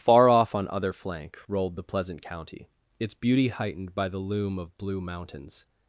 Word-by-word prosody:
Far 120 +1 +9
off 115 -3 +6
on 100 -2 -1
other 95 -1 -2
flank 85 -6 -10
rolled 95 -3 -2
the 95 - -9
pleasant 90 -4 -5
county, 85 -2 -13 0.3
its 110 -2 -4
beauty 125 +3 +3
heightened 95 -4 -6
by 100 -1 -1
the 95 +1 -8
loom 100 0 -3
of 85 0 -11
blue 95 -2 -5
mountains. 85 -5 -11
95 Hz, 185 wpm, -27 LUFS, 90-105 Hz, 0.3 s, Far